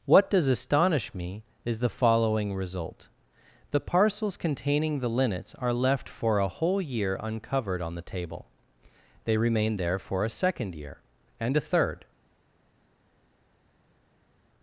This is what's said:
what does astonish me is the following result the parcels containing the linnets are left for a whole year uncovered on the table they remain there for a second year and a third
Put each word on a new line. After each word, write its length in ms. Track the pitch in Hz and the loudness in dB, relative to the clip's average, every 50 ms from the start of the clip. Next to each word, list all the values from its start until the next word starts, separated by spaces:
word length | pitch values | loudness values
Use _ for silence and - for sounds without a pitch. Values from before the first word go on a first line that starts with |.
| _ | _
what 260 | - 147 190 196 - | 8 6 6 6 6
does 160 | 208 185 147 | 2 4 4
astonish 640 | 135 127 - - - 143 147 170 185 175 131 - - - | 4 2 2 0 0 2 2 4 4 2 0 -2 -4 -6
me 300 | 92 87 87 95 107 - _ _ _ _ | -6 -6 -6 -6 -8 -12 _ _ _ _
is 140 | 120 117 | -4 -2
the 120 | 110 120 117 | 0 -2 -2
following 640 | - - 127 117 113 117 113 110 110 107 104 101 98 | 0 2 4 4 4 4 4 2 2 0 0 -2 -2
result 540 | 95 95 90 92 90 82 82 - _ - - _ _ _ _ _ _ _ - - - - _ | -4 -4 -4 -4 -4 -6 -6 -8 _ -20 -20 _ _ _ _ _ _ _ -20 -20 -20 -10 _
the 100 | - 147 | -2 -2
parcels 560 | - - - 180 208 214 - - 220 208 - | -2 2 2 4 4 4 2 -2 -4 -4 -4
containing 640 | - - 160 143 - - 143 143 147 156 156 151 139 | -2 -2 -2 -2 -2 0 0 0 2 0 0 -2 -2
the 100 | 123 117 | -2 0
linnets 460 | 113 123 131 117 95 90 98 - - - | 2 2 2 2 0 -2 -6 -10 -10 -4
are 140 | 127 123 120 | -2 -2 0
left 360 | 120 127 131 139 131 - - | 2 2 2 0 0 -4 -12
for 300 | - - - 113 107 101 | -10 -2 0 2 2 2
a 80 | 98 | 2
whole 340 | 95 - - 156 175 190 202 | 0 -2 -2 -2 0 0 -2
year 380 | 185 143 127 113 101 95 95 - | -2 -2 -2 -2 0 0 -2 -2
uncovered 640 | - 110 110 110 - - 143 135 117 101 92 87 85 | -4 -6 -6 -6 -6 -2 -4 -2 -2 -2 -4 -2 -2
on 100 | 82 85 | -4 -6
the 80 | 85 | -6
table 460 | - - - 92 87 80 85 85 - _ _ _ _ _ _ _ _ - _ _ _ _ _ - _ | -8 -6 -6 -6 -6 -6 -8 -12 -12 _ _ _ _ _ _ _ _ -20 _ _ _ _ _ -10 _
they 120 | 113 110 | 0 0
remain 400 | 110 113 117 117 110 107 110 110 | 2 2 2 2 2 2 0 0
there 220 | 95 90 87 90 98 | 0 0 0 0 -2
for 260 | - - 98 92 101 | -2 -4 -2 -2 0
a 40 | 113 | 0
second 440 | - - - 185 - - 120 95 87 | -2 0 -2 -2 -2 -2 -6 -6 -6
year 280 | 76 73 69 - - _ _ _ _ _ _ _ _ | -8 -10 -12 -12 -16 _ _ _ _ _ _ _ _
and 160 | 113 120 139 | -4 0 0
a 60 | 151 | -2
third 440 | - - - 175 127 82 76 - - _ _ _ _ _ _ _ _ _ _ _ _ _ _ _ _ _ _ _ _ _ _ _ _ _ _ _ _ _ _ _ _ _ _ _ _ _ _ _ _ _ _ _ _ _ _ _ _ _ _ _ | 0 0 0 0 0 0 -2 -8 -14 _ _ _ _ _ _ _ _ _ _ _ _ _ _ _ _ _ _ _ _ _ _ _ _ _ _ _ _ _ _ _ _ _ _ _ _ _ _ _ _ _ _ _ _ _ _ _ _ _ _ _